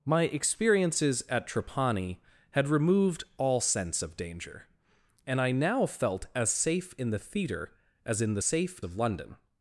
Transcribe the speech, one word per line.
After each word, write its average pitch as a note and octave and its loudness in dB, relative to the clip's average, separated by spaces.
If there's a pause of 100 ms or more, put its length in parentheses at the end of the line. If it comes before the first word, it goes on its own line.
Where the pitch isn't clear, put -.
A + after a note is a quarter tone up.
My D#3+ 2
experiences E3 2
at B2 0
Trapani G2+ -2 (320)
had C#3 2
removed E3+ 4 (140)
all C3 2
sense F2+ 0
of E2 -8
danger, E2+ -10 (600)
and C3 -2
I B2+ 2
now F3+ 2
felt G2 -2
as A#2 0
safe F3 -2
in B2 -2
the G#2 -2
theatre A2+ -4 (340)
as A2+ 0
in G#2+ 2
the G2+ 0
safe E3 0
of F2 -8
London. G2 -2 (240)